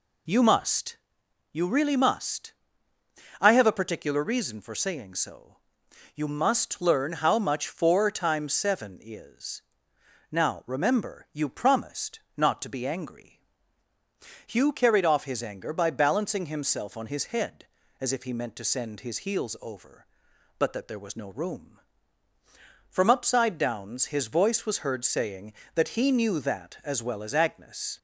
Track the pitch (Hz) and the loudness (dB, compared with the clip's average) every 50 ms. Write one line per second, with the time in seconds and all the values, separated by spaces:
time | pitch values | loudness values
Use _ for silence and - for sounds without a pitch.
0 | _ _ _ _ _ - 180 247 247 226 175 - - - - - - - - _ | _ _ _ _ _ 2 4 6 8 8 6 6 4 0 -2 -2 -4 -6 -14 _
1 | _ _ _ _ _ _ _ _ _ _ _ 151 175 180 220 285 302 285 285 254 | _ _ _ _ _ _ _ _ _ _ _ -2 -2 2 2 2 2 2 2 4
2 | 262 214 95 - - - - - - - _ _ _ _ _ _ _ _ _ _ | 4 2 2 0 -6 -6 -6 -8 -10 -14 _ _ _ _ _ _ _ _ _ _
3 | _ _ _ - - - - - - 208 226 254 240 220 208 - 180 - 175 - | _ _ _ -20 -20 -20 -6 4 6 6 8 8 6 4 2 2 -2 -2 -4 -2
4 | - 151 143 143 151 180 247 254 190 131 107 107 - - 107 - - 196 180 139 | -2 -2 0 0 0 0 -2 -2 -4 -4 -8 -10 -10 -8 -6 -4 -4 -4 -4 -6
5 | 107 95 92 - - 110 80 58 - - _ _ _ _ _ _ _ _ - - | -10 -8 -6 -6 -6 -6 -8 -18 -20 -20 _ _ _ _ _ _ _ _ -20 -20
6 | - - _ - 151 147 147 147 151 202 233 226 - _ - - 175 175 156 135 | -20 -18 _ -4 -4 -4 -2 0 0 2 2 2 -2 _ -6 0 4 4 4 4
7 | 135 156 175 147 156 160 202 233 208 151 147 147 - - - - 170 165 175 196 | 2 -2 -4 2 2 4 4 4 2 0 0 -2 -4 -10 -4 2 4 4 6 6
8 | 214 208 - - 180 165 156 151 151 143 - - - 202 196 - 113 101 92 - | 4 2 0 0 -2 0 0 0 -2 -2 -2 0 0 0 -2 -2 -6 -12 -12 -16
9 | - 113 110 95 78 71 65 _ - - - - _ _ _ _ _ _ _ _ | -14 -12 -12 -12 -12 -16 -20 _ -12 -12 -12 -12 _ _ _ _ _ _ _ _
10 | _ _ _ _ _ _ 151 165 160 131 101 87 - - 127 131 165 226 262 233 | _ _ _ _ _ _ 0 2 2 2 2 -2 -6 -6 -4 0 2 2 2 2
11 | - 95 71 71 - _ _ 147 151 135 _ - - 262 277 190 - - - - | 0 -4 -12 -14 -20 _ _ -2 -2 -2 _ 2 4 4 4 4 0 -6 -8 -8
12 | - - - - _ _ _ - 151 143 117 - - 120 120 127 120 135 160 185 | -8 -8 -8 -14 _ _ _ 2 2 2 2 0 -6 -8 -6 -6 -4 -4 -4 -6
13 | 170 - 78 62 - - _ _ _ _ _ _ _ _ _ _ _ _ _ _ | -8 -10 -14 -20 -20 -20 _ _ _ _ _ _ _ _ _ _ _ _ _ _
14 | _ _ _ _ - - - - - - - 226 269 294 285 - 240 240 214 202 | _ _ _ _ -20 -20 -20 -20 -20 -4 0 2 2 2 2 4 4 4 4 6
15 | 175 165 151 143 - 143 127 113 117 107 101 98 101 131 160 175 165 165 139 117 | 4 4 2 2 0 -4 -6 -4 -4 -6 -10 -8 -8 -6 -2 0 0 -2 2 2
16 | 147 143 165 208 208 - - 196 180 143 156 151 139 - - 127 104 104 - 117 | 2 2 4 0 -2 -2 -4 -4 -4 -4 -6 -4 -2 -2 -2 -2 -4 -8 -8 -10
17 | 113 110 139 160 - - - 233 190 101 _ _ - _ _ _ _ _ _ _ | -8 -6 -6 -6 -6 -4 -4 -4 -4 -4 _ _ -20 _ _ _ _ _ _ _
18 | 135 123 135 127 - 127 123 117 120 117 - - 117 - - 135 120 113 107 98 | -4 -2 -2 -4 -4 -6 -6 -4 -6 -8 -8 -6 -4 -2 -2 -2 -4 -6 -10 -10
19 | - 120 110 - - 196 202 180 135 110 - - - 117 107 - - 67 - - | -8 -8 -8 -6 -6 -4 -2 -2 -2 -4 -6 -10 -10 -12 -12 -12 -16 -20 -20 -20
20 | _ _ _ _ _ _ _ _ _ _ _ _ 143 131 - 113 101 - 110 101 | _ _ _ _ _ _ _ _ _ _ _ _ -2 0 0 -8 -8 -8 -12 -10
21 | 101 95 - 113 107 101 92 120 165 185 156 92 76 - - _ _ _ _ _ | -10 -10 -10 -10 -10 -10 -6 -6 -6 -6 -6 -10 -12 -20 -20 _ _ _ _ _
22 | _ _ _ _ _ _ _ _ _ _ _ - - - - _ _ _ - - | _ _ _ _ _ _ _ _ _ _ _ -20 -20 -20 -20 _ _ _ 0 2
23 | 185 202 254 269 - - - 247 233 226 180 143 151 127 117 104 98 98 117 127 | 4 4 4 4 2 2 2 4 2 2 0 0 -2 -2 -2 -4 -8 -10 -4 -4
24 | - - 147 147 127 107 117 165 190 220 226 - - 220 202 - - 143 131 123 | -4 -2 0 -4 -4 0 2 2 4 4 2 0 -2 -2 -4 -2 -2 -2 -4 -2
25 | 120 - - 143 120 107 95 95 98 107 _ - - - _ 165 165 - - 220 | -2 -2 0 0 -2 -2 -6 -10 -14 -16 _ -20 -20 -4 _ 0 0 0 0 0
26 | 254 277 262 240 233 226 185 151 117 139 113 95 87 - - - - 147 143 113 | 2 4 4 2 2 2 0 0 0 -2 -4 -4 -6 -18 -20 -12 -8 -6 -4 -4
27 | 113 123 110 101 107 107 127 151 165 160 - - 80 - - - - - - - | -4 -4 -6 -4 -6 -2 0 2 2 0 0 -10 -20 -16 -10 -8 -8 -8 -6 -8